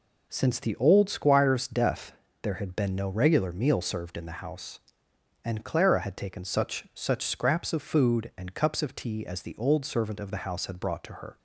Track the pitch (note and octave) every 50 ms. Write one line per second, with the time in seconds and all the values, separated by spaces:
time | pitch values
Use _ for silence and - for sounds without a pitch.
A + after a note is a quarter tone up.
0 | _ _ _ _ _ _ - - - C3 A#2+ - - - - - B2 D3 F#3 G#3
1 | G3+ - - - - D3 C#3 C#3 C#3 C3+ C3 B2 - - - A#2+ A#2+ F#2 - -
2 | - - - _ _ _ _ _ - G#2 F#2+ - G#2 F#2 F2+ - G2+ G2 F#2+ F#2+
3 | G2 G2 F#2+ G#2+ B2+ D#3 E3 C3 F#2+ F2+ E2 F#2 A#2 C#3+ C3+ F#2 - - - F2
4 | F2 E2+ - F2 E2 E2+ E2 - - E2 E2+ - - - - - _ _ _ _
5 | _ _ _ _ _ _ _ _ _ A#2 A2+ G#2+ - - - E3 F#3 F#3 C3 F#2
6 | F2+ G2+ - - G2 G2 - F2+ F2+ - - A2+ G#2+ - - - - - _ -
7 | - - B2+ - - - - _ - B2+ D#3 F3 - - - D3+ - - - D#3
8 | C3 A#2+ A#2+ A#2 G#2+ - _ - F#2 F2+ - - - D#3 - - D#3 C3+ - -
9 | - A#2+ G#2+ G#2+ - - F2+ - - F2 - - A2+ C3+ D3+ D3+ C#3+ - - A#2
10 | A2+ G#2 G#2 G#2+ G#2 G2 G2+ G2 - G2 F2+ F2+ - - F2+ F2+ - F#2+ E2+ -
11 | - - F2+ - - D#2 - _